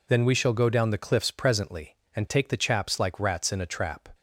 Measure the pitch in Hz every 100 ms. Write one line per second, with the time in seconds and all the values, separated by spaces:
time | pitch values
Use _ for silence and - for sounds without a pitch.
0 | _ 123 120 127 127 113 120 117 113 104
1 | - 120 - - 135 107 98 85 78 _
2 | _ - 104 139 139 120 - 110 - -
3 | 98 - 101 85 - 98 87 - 92 -
4 | - -